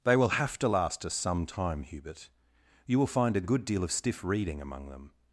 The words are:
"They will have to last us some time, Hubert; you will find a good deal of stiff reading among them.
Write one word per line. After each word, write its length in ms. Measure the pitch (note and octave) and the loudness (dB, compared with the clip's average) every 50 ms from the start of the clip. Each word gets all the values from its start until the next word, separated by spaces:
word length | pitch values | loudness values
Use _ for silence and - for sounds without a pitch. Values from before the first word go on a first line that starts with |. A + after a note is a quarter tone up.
| _ | _
"They 120 | B2 B2 | 6 6
will 140 | B2+ B2 G#2+ | 6 6 4
have 280 | - - D3 - - - | 4 0 -2 -2 -2 0
to 100 | - | 2
last 380 | A2+ G2+ F#2 F2 D#2+ - - - | 2 4 4 2 0 -2 -6 -8
us 80 | - - | -8 -6
some 320 | - - F#2 F2 F2 E2+ | -2 -2 0 0 0 0
time, 380 | - - - F#2 F2 D#2+ D2 D2 | -2 -2 -2 -2 -2 -2 -4 -6
Hubert; 460 | - D#2+ D2 C#2 D#2 D2+ - - - _ _ _ _ _ _ _ _ _ _ _ | -10 -12 -12 -12 -12 -16 -16 -20 -20 _ _ _ _ _ _ _ _ _ _ _
you 120 | - B2 | 0 2
will 100 | C3 C#3 | 2 2
find 280 | - - C3 B2 A#2 G#2 | 2 2 2 2 2 2
a 60 | G2 | 0
good 240 | F2+ F#2 B2+ C3+ - | 0 2 0 0 0
deal 180 | - G#2 F#2+ F#2 | 0 0 0 0
of 80 | E2+ | -2
stiff 320 | - - - B2 G#2+ - - | -2 -2 -2 -2 -4 -2 -2
reading 380 | F2+ G2+ G#2+ G2+ F2 D2+ D2 | -2 0 0 0 -4 -4 -6
among 280 | C#2+ C#2 C2+ C2+ C#2 C#2 | -8 -10 -10 -10 -12 -12
them. 220 | C2+ C2+ C#2 - _ _ _ _ | -14 -14 -16 -18 _ _ _ _